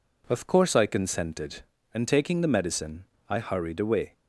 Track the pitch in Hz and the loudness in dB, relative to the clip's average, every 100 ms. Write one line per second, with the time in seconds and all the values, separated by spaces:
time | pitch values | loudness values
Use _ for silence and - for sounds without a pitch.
0 | _ _ _ 123 - 185 185 123 104 101 | _ _ _ -4 4 4 6 4 2 0
1 | 95 - 82 80 76 - - _ _ 117 | -2 -2 -4 -6 -10 -10 -18 _ _ -6
2 | 120 143 147 175 165 107 87 - 78 80 | 2 2 2 -2 2 2 0 -4 -8 -12
3 | - _ _ 107 107 95 82 82 107 107 | -16 _ _ -6 -2 -4 -4 -4 0 0
4 | 71 _ | -2 _